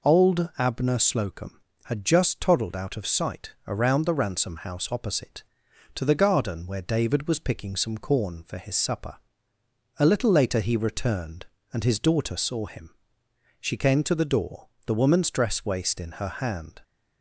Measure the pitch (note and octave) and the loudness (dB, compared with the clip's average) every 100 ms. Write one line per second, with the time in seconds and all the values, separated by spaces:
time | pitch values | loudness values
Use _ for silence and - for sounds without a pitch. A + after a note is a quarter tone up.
0 | D3 E3+ F#3 F3 E3+ - B2+ A#2+ B2+ B2 | 6 6 6 4 -2 0 -2 2 0 2
1 | - A#2+ G2+ - - _ _ _ - A2 | 0 0 -2 -6 -14 _ _ _ -8 -6
2 | G2 E3+ F3+ - - D#3 G2 F#2 F#2+ - | 2 2 2 -2 2 2 2 -4 -6 -6
3 | - - D#3+ F2+ - _ - G#2 B2 C#3 | -4 -2 -4 -6 -16 _ -6 0 2 2
4 | D#3+ D#3 G#2 F2+ - E2+ G2 F2+ - - | 2 0 -2 -2 -4 -6 -8 -8 -6 -6
5 | G#2 - - - _ _ _ _ _ - | -4 -6 -10 -18 _ _ _ _ _ -2
6 | C3+ D3+ G3+ E3+ G#2+ E2 F2+ G2 F2 A2+ | 0 4 4 4 0 -6 -6 -8 -2 0
7 | A#2 C#3+ D#3 D#3+ - A#2 G2+ F#2+ A2+ G#2+ | 2 0 0 -2 -2 -4 -6 -6 -6 -6
8 | - C#3 G2 E2 - F#2+ - - - A2+ | 0 0 0 -6 -12 -12 -6 -4 -4 -6
9 | - - _ _ _ _ _ _ _ - | -8 -14 _ _ _ _ _ _ _ 2
10 | D3 G#3 A#3 E3+ B2+ A2+ F#2+ A#2 A2 - | 4 4 4 4 4 2 0 0 0 0
11 | B2+ G2 D#2+ E2 - _ _ A#2 B2 A2 | -2 -2 -6 -12 -16 _ _ 0 0 2
12 | D#3+ E3 - F2+ - A#2+ G#2 - E2 _ | 2 2 -2 -6 -4 -4 -8 -10 -16 _
13 | _ _ _ _ _ _ - A#2 C3+ C3+ | _ _ _ _ _ _ -8 0 2 2
14 | D3 D#3+ D#3 A#2+ E2 - - _ - A2 | 2 0 2 0 0 -10 -18 _ -4 2
15 | C3+ F3 E3+ - A#2 - G#2+ F#2 - - | 4 4 2 0 -2 -2 -2 -4 -4 -6
16 | E2+ - G2 - B2+ F#2 E2 - _ _ | -10 -6 -8 -4 -4 -4 -10 -18 _ _
17 | _ _ | _ _